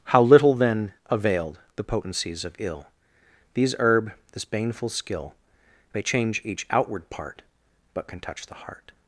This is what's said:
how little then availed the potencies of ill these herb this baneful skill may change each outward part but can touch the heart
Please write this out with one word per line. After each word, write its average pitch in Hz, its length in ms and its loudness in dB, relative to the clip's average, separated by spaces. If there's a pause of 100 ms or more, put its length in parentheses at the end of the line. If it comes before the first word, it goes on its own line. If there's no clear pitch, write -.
how 127 160 6
little 143 320 8
then 110 400 0 (160)
availed 95 500 -2 (160)
the 107 80 -8
potencies 90 600 -6
of 87 160 -10
ill 82 280 -8 (640)
these 127 260 0
herb 113 320 4 (220)
this - 120 -10
baneful 113 440 -4
skill 76 460 -8 (580)
may 107 80 -4
change 113 420 -2
each 98 260 -8
outward 113 400 -2
part - 320 -14 (540)
but - 120 -6
can 90 140 -14
touch - 260 -14
the - 80 -18
heart - 380 -18 (160)